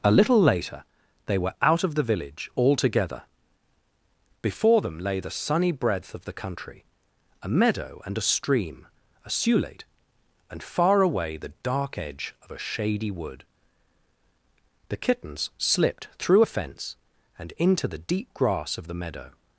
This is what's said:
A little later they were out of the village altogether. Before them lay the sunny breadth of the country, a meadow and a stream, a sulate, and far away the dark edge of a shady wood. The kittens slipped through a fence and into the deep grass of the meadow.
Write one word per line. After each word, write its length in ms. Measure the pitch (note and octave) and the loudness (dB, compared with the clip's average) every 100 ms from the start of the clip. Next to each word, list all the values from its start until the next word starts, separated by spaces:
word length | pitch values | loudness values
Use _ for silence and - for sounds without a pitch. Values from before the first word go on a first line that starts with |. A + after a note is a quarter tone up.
A 80 | G#2 | 8
little 300 | G#2 G#3 A#3+ | 6 8 6
later 440 | D#3+ F#2 - D2 - _ _ _ - | 6 4 -4 -12 -18 _ _ _ -2
they 100 | G2 | 0
were 160 | F2+ - | 0 2
out 220 | C#3 E3 | 2 2
of 100 | F3 | 0
the 100 | D3+ | -2
village 460 | A#2 G2 C#2+ D2 - - | 0 -2 -4 -12 -8 2
altogether. 680 | B2+ C#3 B2+ A2+ F2+ B1 - _ _ _ _ _ _ _ _ _ _ _ | 2 4 2 0 -2 -6 -14 _ _ _ _ _ _ _ _ _ _ _
Before 400 | A2 - A3 A#3 | -6 2 4 4
them 180 | A2+ D#2+ | 2 -4
lay 200 | G2 F#2+ | -2 -2
the 180 | F2+ - | -4 -8
sunny 340 | - D#3 F3+ | -2 0 0
breadth 440 | D3 A#2+ F#2+ - | 0 0 0 -4
of 100 | F2+ | -12
the 80 | - | -10
country, 520 | - F#2+ G2+ - - _ _ _ _ _ _ | -8 -8 -8 -12 -16 _ _ _ _ _ _
a 60 | F2+ | -2
meadow 520 | C3+ A#3+ C3 C2+ C#2 | 2 2 0 -8 -10
and 120 | - G2+ | -8 -4
a 100 | - | -2
stream, 600 | - - C3+ E2+ C2 - _ _ _ | -2 0 0 0 -10 -20 _ _ _
a 60 | - | -8
sulate, 540 | - A3+ A#3 E2+ - - _ _ _ _ _ _ | -2 2 2 0 -10 -20 _ _ _ _ _ _
and 140 | E2 | -14
far 400 | - - F3 G3+ | -6 0 4 4
away 340 | F#3 G#2+ D#2+ D#2+ | 2 0 -4 -6
the 160 | D2 - | -10 -8
dark 380 | B2 C3+ C#3 - | -4 -2 -4 -6
edge 340 | D2+ C#2 - _ | -8 -8 -12 _
of 80 | - | -16
a 100 | - | -12
shady 520 | - - G#2+ G#2 G#2+ | -8 -4 -2 -2 -4
wood. 320 | F#2 D#2 C2+ - _ _ _ _ _ _ _ _ _ _ _ _ _ _ | -6 -8 -10 -20 _ _ _ _ _ _ _ _ _ _ _ _ _ _
The 80 | G2+ | -2
kittens 540 | - B3 - C#2+ - _ | 0 0 -4 -8 -10 _
slipped 480 | - - C#3+ - - - | -2 2 0 0 -18 -8
through 240 | - G3 | 4 6
a 60 | |
fence 500 | A3 - D2 - - - _ _ _ - | 6 0 -6 -10 -14 -16 _ _ _ -14
and 140 | E2+ - | -14 0
into 300 | F3 F#3 A2 | 2 4 0
the 120 | E2+ | -4
deep 340 | - F#3 - | -4 -4 -4
grass 440 | - A#2+ F2+ D2 - | 0 2 2 -4 -8
of 100 | E2 | -6
the 80 | |
meadow. 360 | F2 F2 C#2 C2 _ _ | -6 -6 -8 -14 _ _